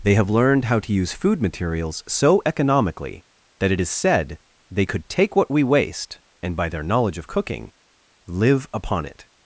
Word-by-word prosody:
They 100 0 +5
have 105 -1 +3
learned 130 +4 +4
how 115 -1 +2
to 105 0 -5
use 90 -3 0
food 205 +4 0
materials 80 -2 -4
so 175 +8 +4
economically 140 - 0 0.4
that 95 0 +1
it 95 -1 +1
is 90 - -2
said - - 0 0.3
they 100 +1 0
could 80 - -6
take 195 +3 +1
what 195 -8 +3
we 145 +1 +3
waste, 140 +2 0 0.2
and 90 -1 -5
by 85 0 -2
their 80 -2 -7
knowledge 105 +1 0
of 80 - -13
cooking, - - -5 0.5
live 125 +10 +1
upon - - -4
it. - - -17
110 Hz, 185 wpm, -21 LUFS, 90-140 Hz, 0.5 s, They